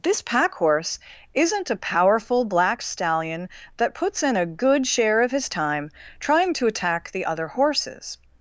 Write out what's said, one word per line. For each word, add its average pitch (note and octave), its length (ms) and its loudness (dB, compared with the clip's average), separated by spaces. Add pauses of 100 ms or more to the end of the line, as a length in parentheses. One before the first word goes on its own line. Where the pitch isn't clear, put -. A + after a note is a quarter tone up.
This F#4+ 200 0
pack C#4+ 320 0
horse D#3+ 420 0 (380)
isn't E4+ 340 0
a A#3 60 0
powerful G#3+ 680 2
black F#3+ 380 0
stallion E3 720 -4 (260)
that - 180 0
puts - 280 -4
in C#4 120 0
a F3+ 120 2
good C4 400 2
share A3 360 2
of B3 120 0
his C4+ 160 -2
time D3+ 420 -2 (300)
trying E4 320 2
to B3 140 -2
attack E3+ 440 -2
the F#3 140 -6
other D#3+ 240 -4
horses. - 720 -2 (220)